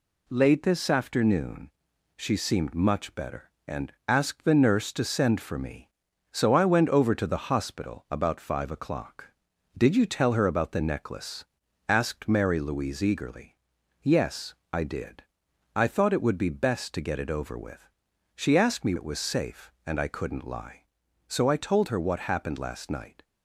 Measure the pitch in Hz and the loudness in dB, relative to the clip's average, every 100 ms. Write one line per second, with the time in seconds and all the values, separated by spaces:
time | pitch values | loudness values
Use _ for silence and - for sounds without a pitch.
0 | _ _ _ 123 139 151 185 175 - 139 | _ _ _ 4 6 6 2 0 0 0
1 | - 127 113 90 64 57 - _ _ _ | 0 2 4 4 0 -10 -18 _ _ _
2 | _ - - 104 - 95 76 78 101 101 | _ -14 -4 -2 0 0 0 2 2 0
3 | - - 64 64 _ _ - 73 69 _ | -6 -10 -10 -12 _ _ -10 -8 -8 _
4 | - 127 143 - 165 156 127 101 - - | 0 0 0 -2 4 6 6 4 0 -6
5 | 117 - 127 110 - 71 64 57 _ _ | -4 0 2 0 -2 -8 -8 -12 _ _
6 | _ _ _ - 110 143 190 170 165 143 | _ _ _ 0 4 6 6 4 6 4
7 | 117 104 90 85 - 127 - - 80 58 | 4 2 0 -4 -2 -2 -2 -12 -12 -12
8 | _ 73 85 - - 71 71 78 - 67 | _ -2 -2 -2 -4 -4 -4 -8 -8 -10
9 | 55 - - _ _ _ _ - 120 220 | -10 -20 -20 _ _ _ _ 2 4 4
10 | 220 - 127 113 98 80 80 87 78 71 | 0 2 2 4 2 2 -2 -2 -2 -4
11 | - - - - - _ _ _ - 110 | -8 -12 -12 -14 -18 _ _ _ 0 0
12 | 120 - - 107 98 82 71 69 69 69 | 0 -6 0 2 4 0 -2 -4 -4 -2
13 | 101 92 62 64 - _ _ _ _ _ | 0 0 -6 -14 -20 _ _ _ _ _
14 | 139 160 85 - - - _ 85 76 71 | 2 2 2 -6 -14 -16 _ -4 -4 -6
15 | - - _ _ _ _ _ 107 117 - | -10 -18 _ _ _ _ _ -2 0 2
16 | 202 196 117 90 92 71 131 120 - - | 0 2 0 0 -2 0 -2 -2 -6 -6
17 | 76 69 69 76 73 60 55 - _ _ | -4 -4 -4 -4 -6 -10 -12 -16 _ _
18 | _ _ _ - - 151 233 - 107 87 | _ _ _ -4 2 4 4 0 -2 -2
19 | 78 71 - - 65 - - _ - 78 | -4 -6 -4 -4 -6 -12 -20 _ -6 -4
20 | 73 - 71 69 62 60 57 - _ _ | -4 -4 -6 -6 -8 -10 -12 -20 _ _
21 | _ _ _ - 127 147 - 202 208 107 | _ _ _ 0 0 0 0 0 0 -2
22 | 85 87 - 87 - 67 64 64 - 69 | -2 -2 -2 -4 -2 -6 -6 -8 -8 -8
23 | 53 - _ _ | -8 -20 _ _